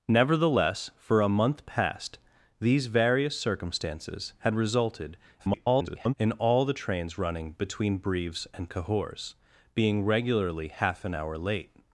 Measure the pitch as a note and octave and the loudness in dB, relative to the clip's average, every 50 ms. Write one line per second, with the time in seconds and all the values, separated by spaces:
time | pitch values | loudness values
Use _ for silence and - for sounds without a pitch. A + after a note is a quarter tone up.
0 | _ - A2+ A#2 B2+ C#3 E3 D#3 E3 E3 C#3 G2+ E2 D#2+ G2 - - - _ _ | _ 4 6 6 6 6 4 2 4 4 4 4 4 2 0 -2 -10 -12 _ _
1 | _ - A#2 G#2+ G#2 G2+ G2+ G#2 A2 C3 D3 - - - - - G2 D#2+ - - | _ 2 2 4 4 4 4 4 2 2 0 -2 -8 -6 -2 -2 -2 -2 -2 -6
2 | - - - - _ _ _ _ _ _ _ _ G#2+ A#2 C3 C#3+ C3 A#2 A2 A#2 | -12 -14 -14 -16 _ _ _ _ _ _ _ _ 0 2 2 2 0 0 2 2
3 | A2+ A#2+ B2 C3 C#3+ D3 - - - A#2+ G2 - F2+ F2 - - - E2 D#2 D#2+ | 4 4 2 2 0 -2 -4 -4 -2 -2 -2 -2 -4 -6 -4 -4 -4 -4 -6 -8
4 | - - E2 E2 - - - _ - A2+ A2 A2 A2+ G#2+ A2 B2 A#2 A2+ - - | -10 -10 -10 -10 -12 -14 -14 _ -2 0 0 2 0 2 2 0 0 0 -4 -8
5 | D#2+ D2 E2 _ _ - _ _ - G2 G2 - _ A#2+ B2+ C3+ C3+ E2 D#2+ - | -10 -10 -10 _ _ -20 _ _ -2 -2 -2 0 _ 2 2 2 2 -2 -8 -2
6 | - A#2 C3+ - A2 A2 A2 - A#2 A#2 A#2+ B2+ C3+ C3+ C3+ - - - G2 F2 | -2 -2 0 2 0 0 0 0 2 2 4 4 2 2 -2 -4 -4 -4 -2 -2
7 | E2+ E2+ - - F#2 E2+ E2+ E2 D#2+ D#2 D#2+ - G#2 - - - G#2+ G#2 G2 F#2 | -2 -4 -4 -2 -2 -2 -2 -4 -6 -8 -6 -6 -6 -6 -2 -2 0 0 0 0
8 | - G2 F#2 F2+ E2+ E2+ E2+ - - - - - F#2 - - F#2+ E2+ F2 G#2+ G#2 | 0 -2 -2 0 -2 -4 -6 -8 -12 -12 -10 -10 -10 -6 -6 -8 -2 -2 -2 -2
9 | E2+ D#2+ - - - - - _ _ _ _ _ _ _ _ A#2 A2 G#2+ G#2 G#2 | -2 -4 -8 -12 -14 -14 -16 _ _ _ _ _ _ _ _ 2 2 4 2 2
10 | G2 G#2 G#2+ A2+ A#2+ B2 A#2+ G#2+ F#2+ F2 D#2+ D#2+ D#2+ D2+ - - G#2+ F#2 F2 - | 2 2 2 2 2 2 2 2 0 0 -2 -4 -6 -8 -4 -2 -2 -2 -2 -4
11 | - F#2+ F2 D2+ D#2 D#2 D#2 D#2+ E2+ G2 G#2+ F#2 - - _ - _ _ | -6 -6 -4 -4 -4 -6 -6 -4 -4 -4 -4 -4 -6 -10 _ -20 _ _